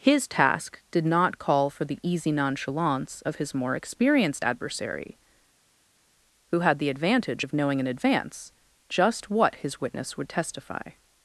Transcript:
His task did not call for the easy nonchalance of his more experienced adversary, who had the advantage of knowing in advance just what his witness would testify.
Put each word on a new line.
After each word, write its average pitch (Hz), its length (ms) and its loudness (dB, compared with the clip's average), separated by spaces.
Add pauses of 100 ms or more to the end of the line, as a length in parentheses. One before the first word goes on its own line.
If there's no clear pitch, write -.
His 277 240 6
task - 600 2
did 165 160 0
not 170 320 2
call 143 320 2
for - 160 -6
the 139 160 -8
easy 170 300 0
nonchalance 143 960 -2
of 156 100 -2
his 147 180 -6
more 131 220 -2
experienced 240 720 0
adversary, - 760 -6 (1300)
who 170 80 2
had 156 180 4
the 143 100 -2
advantage 147 560 0
of 143 120 -6
knowing 143 260 2
in 131 60 -2
advance - 640 -2 (380)
just 208 400 2
what 208 340 2
his 139 160 -6
witness - 380 -6
would 143 100 -6
testify. - 640 -6 (340)